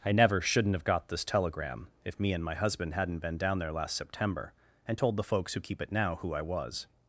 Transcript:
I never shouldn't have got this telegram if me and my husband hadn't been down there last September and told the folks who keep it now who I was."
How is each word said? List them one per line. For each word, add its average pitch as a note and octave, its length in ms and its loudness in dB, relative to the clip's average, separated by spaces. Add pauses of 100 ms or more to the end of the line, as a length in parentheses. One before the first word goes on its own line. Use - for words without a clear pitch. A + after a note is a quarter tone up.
I G2+ 80 2
never G#2 300 6
shouldn't G2+ 340 2
have E2+ 80 -4
got F2 260 0
this E2+ 140 -4
telegram D2+ 640 -2 (160)
if - 160 -8
me G2+ 140 4
and E2+ 100 0
my D#2+ 120 -4
husband F2+ 380 -2
hadn't F2 260 -2
been E2 180 -4
down F#2+ 220 2
there D#2+ 120 -2
last D#2 240 -4
September - 580 -4 (340)
and A#2 100 -2
told A#2 200 2
the G2+ 80 -2
folks F#2+ 300 0
who G2 60 -4
keep - 220 -8
it - 100 -8
now G2 240 0
who E2 180 -6
I D2+ 80 -2
was." D#2+ 460 -6 (200)